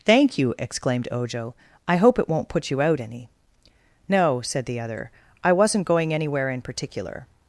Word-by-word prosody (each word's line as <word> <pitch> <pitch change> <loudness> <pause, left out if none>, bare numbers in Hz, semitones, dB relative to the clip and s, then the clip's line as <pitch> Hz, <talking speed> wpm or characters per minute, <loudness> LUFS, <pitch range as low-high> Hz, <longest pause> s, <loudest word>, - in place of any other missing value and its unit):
"Thank 255 +5 +6
you," 130 -5 0
exclaimed 125 0 -3
Ojo. 120 0 -6 0.3
"I 175 0 +4
hope 240 +6 +6
it 215 - 0
won't 160 -1 -2
put 170 -3 -3
you 140 0 0
out 155 +1 +2
any." 120 +1 -12 0.8
"No," 170 -10 +3
said 125 +2 -3
the 120 -1 -6
other, 115 -1 -9 0.3
"I 180 - +6
wasn't 210 +1 +3
going 165 -1 +2
anywhere 145 -3 -1
in 125 -2 -6
particular. - - -9
145 Hz, 175 wpm, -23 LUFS, 120-175 Hz, 0.8 s, Thank